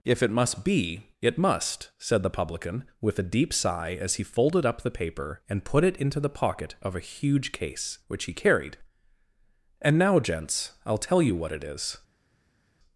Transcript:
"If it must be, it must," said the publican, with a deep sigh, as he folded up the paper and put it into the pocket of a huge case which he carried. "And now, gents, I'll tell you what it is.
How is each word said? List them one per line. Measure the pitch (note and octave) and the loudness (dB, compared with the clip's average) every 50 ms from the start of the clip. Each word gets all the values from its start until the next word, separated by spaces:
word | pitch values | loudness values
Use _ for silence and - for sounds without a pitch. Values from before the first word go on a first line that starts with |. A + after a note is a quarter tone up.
| _ | _
"If | A2+ A#2+ - B2+ | 2 2 4 2
it | A2 | 2
must | G#2+ A#2+ B2+ - - - - | 4 2 2 2 0 -2 0
be, | F#3 G3+ D#3+ F2+ E2+ E2 G2+ - _ _ _ | 2 2 2 2 0 -6 -10 -12 _ _ _
it | - A#2+ A#2+ | 0 0 2
must," | D#3+ F#3 G3 A2+ E2+ - - - - - - _ _ | 4 2 2 2 0 -2 -6 -6 -8 -12 -18 _ _
said | - - A#2+ G#2 F#2 | -2 0 0 2 2
the | F#2 | 0
publican, | - - F2+ D#2+ E2+ E2 - E2+ F2+ C3 - - _ _ | -2 -2 -4 -4 -4 -8 -6 -6 -8 -8 -10 -12 _ _
with | - G#2+ - - | -2 0 0 0
a | F#2+ | -4
deep | F2 G2 A#2 D#3+ - - | 0 2 2 2 2 0
sigh, | - - G2 F2 E2+ E2 E2 F2+ | -2 0 0 -2 -2 -6 -6 -6
as | - - F#2 - | -6 -4 -4 -2
he | - G2+ | -4 -4
folded | - - A#2 B2 D3+ E3+ F3+ D3 | -4 0 2 2 4 4 2 2
up | A#2+ A#2+ - | 2 -2 0
the | - B2 | -6 -6
paper | - - F2+ D#2+ D#2 - C#2 D2+ D2 - _ | -4 -4 -6 -4 -4 -8 -10 -10 -10 -14 _
and | - G2+ G2 - | -6 -6 -4 -4
put | - - C#3+ E3+ | 2 2 4 4
it | F#3+ F#3 | 4 0
into | - C#3 C#3 - D#3 | 0 -4 -2 -2 -2
the | C#3+ C#3+ | -4 -4
pocket | - - C3 G2+ - - E2 - - _ | -2 0 -2 -2 0 -4 -8 -12 -12 _
of | - G2 F2+ | -8 -6 -6
a | F2 | -6
huge | - - - - - C#3+ C#3 C#3 C3 - | -10 -10 -10 -2 0 2 2 2 2 -2
case | - - F2+ D2 - - - - - - _ | -6 -6 -6 -6 -6 -8 -8 -8 -10 -12 _
which | _ - - - | _ -8 -8 -6
he | - - | -8 -8
carried. | - - G#3 D#3 F2+ C#2 C2+ - _ - - _ _ _ _ _ _ _ _ _ _ _ _ _ _ _ _ _ _ | 2 4 4 4 4 2 -4 -12 _ -20 -20 _ _ _ _ _ _ _ _ _ _ _ _ _ _ _ _ _ _
"And | - D3 D3+ | 2 4 4
now, | E3 F#3 G3 G3 D#3+ | 6 6 6 6 4
gents, | A2+ - E2 D#2+ D#2 - - - - - - _ _ | 4 2 -2 -2 -2 -4 -4 -4 -4 -8 -14 _ _
I'll | G2+ A2 | -2 -2
tell | - - - F3+ F#3 | -2 0 2 4 4
you | E3 B2 F#2 | 4 4 2
what | E2 E2 D#2 | 0 -2 -4
it | D#2+ D2 C#2+ | -6 -6 -8
is. | - C#2+ - - - - - - _ _ _ _ _ _ _ _ _ _ _ _ _ _ _ _ _ _ | -10 -8 -8 -8 -8 -8 -10 -18 _ _ _ _ _ _ _ _ _ _ _ _ _ _ _ _ _ _